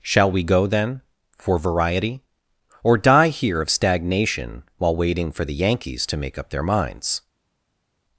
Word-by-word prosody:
Shall 100 -2 +4
we 95 -1 0
go, 95 +2 +3
then, 110 +6 -1 0.4
for 95 - 0
variety, 90 - -1 0.6
or 120 +1 +5
die 145 - +7
here 125 - -2
of 80 - -3
stagnation 90 - 0
while 85 -2 0
waiting 85 -1 -1
for - - -5
the 75 - -7
Yankees 90 - -1
to - - -4
make 70 -3 -8
up - - -11
their - - -4
minds? - - -2
95 Hz, 155 wpm, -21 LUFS, 85-110 Hz, 0.6 s, die